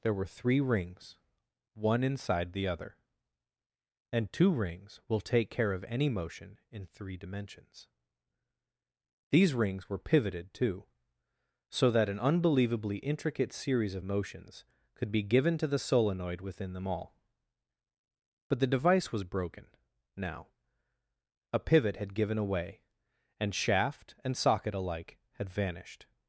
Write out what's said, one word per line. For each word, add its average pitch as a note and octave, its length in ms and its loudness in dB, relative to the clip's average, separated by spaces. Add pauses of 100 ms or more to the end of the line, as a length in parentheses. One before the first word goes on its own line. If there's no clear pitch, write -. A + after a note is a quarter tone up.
There A2+ 120 0
were F#2+ 120 -2
three B2+ 340 0
rings, G2+ 600 -2 (540)
one A2 300 2
inside F2+ 500 0
the F#2+ 140 0
other. F2 300 -6 (1120)
And A2+ 220 0
two F#3+ 180 4
rings G2 560 -4
will G#2+ 140 0
take A#2 280 0
care G#2+ 240 -2
of F#2+ 100 -6
any C3+ 260 -2
motion F#2 480 -6 (140)
in G2+ 140 -12
three F#2 320 -12
dimensions. G2 720 -12 (1400)
These F#3 240 6
rings G2 360 0
were G2 100 -4
pivoted, G2 540 0
too, G2+ 320 -2 (840)
so B2+ 220 4
that A2 180 4
an G2+ 100 -4
unbelievably B2 800 2
intricate C#3+ 560 -4
series A2 420 -2
of F2+ 80 -6
motions F#2+ 640 -6 (300)
could G#2+ 180 -6
be G#2+ 100 2
given C3 360 2
to D#3 100 -2
the C#3 120 0
solenoid F#2 640 0
within F#2+ 320 -8
them F#2 140 -4
all. F2 300 -6 (1300)
But B2+ 120 0
the C3 80 2
device D#3+ 440 4
was G2+ 120 -2
broken, F2+ 440 -6 (480)
now. F2+ 320 -6 (1040)
A A#2 80 0
pivot B2 380 4
had G2 160 -8
given G#2+ 240 0
away, F#2+ 440 -4 (580)
and G#2 140 -2
shaft - 720 0
and C3 140 -4
socket G#2+ 360 0
alike F2 460 -6 (140)
had G2 160 -6
vanished. F2+ 580 -6 (200)